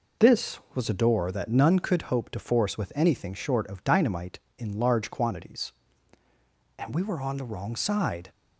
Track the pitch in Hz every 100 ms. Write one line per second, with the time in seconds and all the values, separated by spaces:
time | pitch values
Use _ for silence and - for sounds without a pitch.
0 | _ _ 233 233 - - _ 135 113 95
1 | 117 110 87 95 92 120 147 185 - 175
2 | - 127 - - - 120 104 - 98 139
3 | 170 135 92 92 - 123 101 98 - 165
4 | 139 87 90 - _ _ 110 101 123 117
5 | - - 117 87 82 - - _ _ _
6 | _ _ _ _ _ _ _ - 98 143
7 | 208 156 135 139 123 95 101 117 - 208
8 | 151 87 - _ _